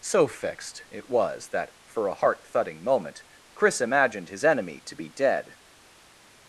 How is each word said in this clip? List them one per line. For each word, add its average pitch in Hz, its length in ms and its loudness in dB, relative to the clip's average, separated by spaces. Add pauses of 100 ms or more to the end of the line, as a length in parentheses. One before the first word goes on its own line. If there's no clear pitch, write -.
So - 220 4
fixed, - 640 -10
it 101 180 -14
was, 90 420 0
that 87 260 -6 (100)
for 104 220 -2
a 90 80 -2
heart - 340 0
thudding 87 380 -4
moment 104 400 0 (320)
Chris 202 260 2
imagined 117 480 2
his 98 160 -6
enemy 101 360 2
to - 140 -16
be 78 140 -12
dead. 104 460 0 (960)